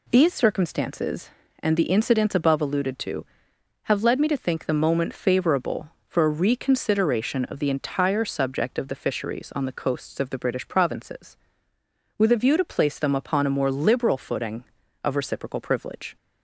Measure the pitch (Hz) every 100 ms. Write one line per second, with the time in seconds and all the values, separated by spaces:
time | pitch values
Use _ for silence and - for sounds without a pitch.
0 | _ 247 330 - 220 - 175 - 127 -
1 | - - - _ _ _ 160 160 - 196
2 | - 220 214 175 160 151 147 143 135 131
3 | - 80 - _ _ _ _ _ - 202
4 | 226 262 302 302 - 165 - 151 156 170
5 | 165 - - 185 180 139 - - 151 _
6 | _ - 156 151 190 247 - 262 - 202
7 | 175 120 - 135 127 - 143 139 - -
8 | 185 208 220 - 131 131 123 - 135 139
9 | 139 - - - - - 131 - 139 127
10 | - - 135 131 123 123 - 190 175 120
11 | - - - _ _ _ _ _ _ _
12 | _ - 214 226 247 320 339 - 151 -
13 | 143 139 - 147 143 139 135 135 165 240
14 | 226 135 - 117 113 113 - _ _ _
15 | - 139 - - - 120 - 123 - -
16 | - - _ _